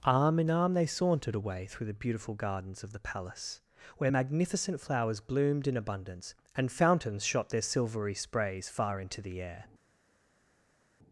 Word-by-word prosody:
Arm 145 +5 +6
in 165 0 +3
arm 175 +2 +4
they 170 -2 +4
sauntered 160 -8 +2
away 95 -3 -4
through 115 +2 -8
the 105 - -5
beautiful 115 +1 -4
gardens 95 -3 -5
of - - -10
the 105 - -11
palace, 95 -2 -7 0.4
where 130 - +3
magnificent 170 +9 +2
flowers 115 -6 0
bloomed 140 +5 +1
in 135 -3 +2
abundance 95 -4 -7 0.2
and 130 -1 +1
fountains 130 - +4
shot - - +2
their 115 - 0
silvery 110 -3 0
sprays 100 -2 -2
far 100 -5 -2
into 95 +4 -8
the 90 -2 -8
air. 90 -1 -11
115 Hz, 155 wpm, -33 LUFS, 100-140 Hz, 0.4 s, Arm